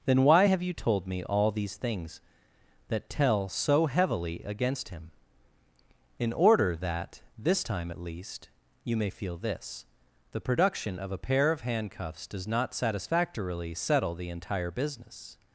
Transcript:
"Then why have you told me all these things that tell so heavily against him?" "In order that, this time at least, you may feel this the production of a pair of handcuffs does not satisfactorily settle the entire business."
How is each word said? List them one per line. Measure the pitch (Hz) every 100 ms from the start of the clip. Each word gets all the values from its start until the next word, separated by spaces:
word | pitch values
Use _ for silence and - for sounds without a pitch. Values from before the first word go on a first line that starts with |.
"Then | - 131
why | 135 165
have | 196 185
you | 180
told | 170 - 101 92
me | 92
all | - 101 107
these | 104 101 -
things | 120 101 80 - _ _ _ _ _ _ _
that | 110 -
tell | - 139 104 98
so | - - 147 160
heavily | 135 180 101 85 85 -
against | 104 123 139 -
him?" | 85 80 - _ _ _ _ _ _ _ _ _ _
"In | 117
order | - 185 208 95 82
that, | 90 82 - - - -
this | 120 190
time | - 95 85
at | 85
least, | 87 82 95 - - _ _ _
you | 123 113
may | 104
feel | - 95 87
this | 107 90 - - - _ _ _ _
the | 113
production | - 123 190 - - 90
of | 95
a | 95
pair | - 135 147
of | 160
handcuffs | 123 117 107 - 85 - -
does | 98
not | 95 117 127
satisfactorily | - 120 101 - 170 175 - 92 87 85
settle | 82 - 147 95
the | 85 90
entire | 87 - 98 87
business." | 104 147 131 - - - - _